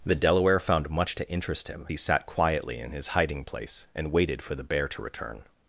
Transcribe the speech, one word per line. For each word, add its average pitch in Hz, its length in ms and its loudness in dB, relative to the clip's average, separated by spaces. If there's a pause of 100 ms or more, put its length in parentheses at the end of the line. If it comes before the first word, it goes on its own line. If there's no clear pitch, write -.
The 90 120 4
Delaware 90 440 6
found 78 300 2
much 82 240 0
to - 160 -6
interest 87 380 -4
him 80 220 -10
he 76 80 -2
sat - 280 2
quietly 78 540 0
in 60 100 -8
his 71 200 -6
hiding 71 360 0
place - 480 -8
and 78 180 -4
waited 76 300 2
for - 140 -6
the 67 80 -10
bear 71 240 -2
to - 140 -8
return. 55 420 -10 (260)